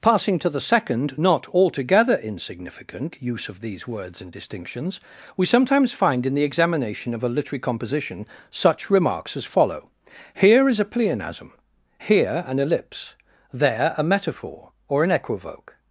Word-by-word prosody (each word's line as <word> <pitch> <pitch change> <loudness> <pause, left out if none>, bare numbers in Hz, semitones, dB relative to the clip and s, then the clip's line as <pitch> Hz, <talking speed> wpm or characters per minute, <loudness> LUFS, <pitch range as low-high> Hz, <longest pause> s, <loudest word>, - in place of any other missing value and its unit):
Passing 210 -5 +3
to 175 - 0
the 145 -4 -4
second, 145 - 0
not 175 +1 +2
altogether 190 - +4
insignificant, 110 - -9
use 120 -2 -6
of 95 -3 -14
these 105 -4 -10
words 100 -7 -10
and 90 -1 -14
distinctions, 110 - -9 0.4
we 185 -1 +2
sometimes 260 +2 +4
find 135 - +1
in 135 - -1
the 145 - +1
examination 140 -7 -1
of 115 - -9
a 125 - 0
literary 140 +1 -4
composition 125 -2 -5 0.2
such - - +1
remarks 195 -3 +1
as - - -6
follow: - - 0 0.5
here 235 +8 +7
is 235 -5 +1
a 210 - +2
pleonasm, 225 +1 -3 0.5
here 180 -4 +2
an 130 +1 -3
ellipse, 140 +4 -3 0.4
there 140 +9 +1
a 150 - 0
metaphor, 195 +5 -3 0.2
or - - +1
an - - +2
equivoke. - - -4
150 Hz, 150 wpm, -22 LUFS, 120-195 Hz, 0.5 s, here